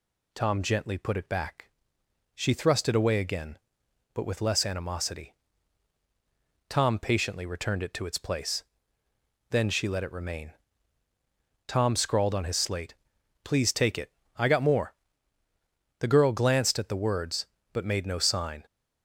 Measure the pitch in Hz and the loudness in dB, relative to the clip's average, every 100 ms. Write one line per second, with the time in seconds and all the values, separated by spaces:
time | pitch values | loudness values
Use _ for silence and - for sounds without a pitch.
0 | _ _ _ - 110 101 92 107 - 95 | _ _ _ -2 0 0 0 -2 -2 -4
1 | - 98 - 95 76 - - _ _ _ | -2 -4 -2 -4 -4 -10 -20 _ _ _
2 | _ _ _ - - 120 160 139 - 113 | _ _ _ -4 0 2 2 2 2 4
3 | 113 107 92 90 78 76 _ _ _ _ | 4 2 0 -4 -6 -14 _ _ _ _
4 | _ - 104 95 110 101 104 90 87 90 | _ -8 -6 -2 0 0 0 -4 -6 -4
5 | - - 80 _ _ _ _ _ _ _ | -6 -6 -14 _ _ _ _ _ _ _
6 | _ _ _ _ _ _ _ 139 131 110 | _ _ _ _ _ _ _ 2 2 0
7 | - 117 - 90 90 87 - 98 90 - | 0 0 0 -6 -8 -4 -2 -2 -4 -6
8 | 90 - - 82 - - _ _ _ _ | -6 -6 -6 -6 -4 -8 _ _ _ _
9 | _ _ _ _ _ 120 110 - 104 92 | _ _ _ _ _ 0 0 0 -2 -2
10 | 92 90 87 82 78 - _ _ _ _ | -4 -6 -6 -6 -10 -18 _ _ _ _
11 | _ _ _ _ _ _ - 127 123 113 | _ _ _ _ _ _ -4 2 2 2
12 | - 107 101 98 82 82 - 90 82 - | 2 2 2 0 -2 -2 -2 -4 -8 -16
13 | _ _ _ _ - 143 117 - 120 - | _ _ _ _ -2 2 2 2 2 0
14 | - _ _ - 120 147 143 131 82 _ | -10 _ _ -2 2 4 4 2 0 _
15 | _ _ _ _ _ _ _ _ _ _ | _ _ _ _ _ _ _ _ _ _
16 | 120 143 139 110 123 131 120 - 104 98 | 4 6 6 4 4 4 2 -2 -4 -2
17 | 107 95 85 - - _ _ 117 98 101 | 0 -2 -4 -6 -8 _ _ -6 -2 -2
18 | 95 87 - 98 82 78 - _ _ _ | -2 0 0 0 -4 -8 -16 _ _ _